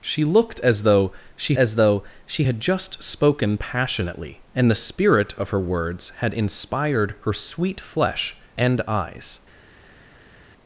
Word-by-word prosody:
She 155 Hz, -1 st, -1 dB
looked 225 Hz, +8 st, +3 dB
as 115 Hz, -5 st, +3 dB
though 100 Hz, -3 st, +4 dB, 0.2 s
she 145 Hz, -, 0 dB
as 125 Hz, -4 st, +3 dB
though 105 Hz, -3 st, +4 dB, 0.2 s
she 155 Hz, -, -1 dB
had 125 Hz, -4 st, -1 dB
just 190 Hz, +7 st, -1 dB
spoken 145 Hz, -8 st, +2 dB
passionately, 125 Hz, -5 st, -4 dB
and 125 Hz, -1 st, +3 dB
the -, -, +4 dB
spirit 115 Hz, -, +3 dB
of 100 Hz, 0 st, -6 dB
her 100 Hz, -, 0 dB
words 85 Hz, -1 st, -3 dB
had -, -, -2 dB
inspired 110 Hz, +1 st, 0 dB
her 105 Hz, -, -1 dB
sweet 165 Hz, -, -2 dB
flesh -, -, -2 dB, 0.2 s
and 125 Hz, -1 st, +2 dB
eyes. 105 Hz, -7 st, -4 dB
115 Hz, 140 wpm, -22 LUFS, 100-145 Hz, 0.2 s, though